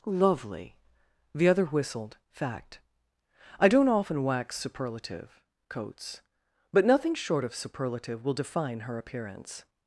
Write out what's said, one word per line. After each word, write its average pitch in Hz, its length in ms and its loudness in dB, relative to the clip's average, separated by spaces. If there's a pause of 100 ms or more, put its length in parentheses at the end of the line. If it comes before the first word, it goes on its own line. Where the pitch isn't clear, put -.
"Lovely." 156 760 -2 (540)
The 165 120 4
other 180 180 4
whistled. 131 520 -4 (140)
"Fact. - 480 -8 (800)
I 196 80 8
don't 269 200 8
often 196 360 2
wax 127 340 -2
superlative, - 840 -10 (260)
Coates, - 540 -12 (500)
but 190 120 6
nothing 285 280 4
short 147 320 -2
of 120 100 -6
superlative 120 720 -6
will 135 100 0
define 127 480 -4
her 117 160 -8
appearance." 113 680 -12 (240)